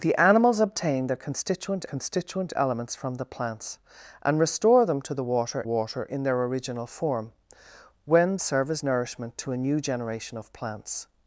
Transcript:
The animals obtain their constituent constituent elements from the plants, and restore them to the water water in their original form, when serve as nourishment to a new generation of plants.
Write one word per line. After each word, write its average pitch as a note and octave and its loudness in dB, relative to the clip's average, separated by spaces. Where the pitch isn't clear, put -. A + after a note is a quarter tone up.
The D#3+ 2
animals G#3+ 6
obtain D#3+ 0
their B2+ -4
constituent F#3 -4
constituent F3+ -4
elements A#2+ -2
from C3 -6
the B2+ -6
plants, - -8
and D3 2
restore A3+ 6
them D3+ 0
to C#3 -8
the C3 -2
water A#2+ 0
water A2+ -2
in C#3 -6
their B2+ 2
original B2 -4
form, A#2 -4
when F3 4
serve C3+ 0
as D#3 -4
nourishment B2 -2
to - -6
a B2 -2
new C3+ 0
generation A#2+ -6
of G#2+ -12
plants. - -8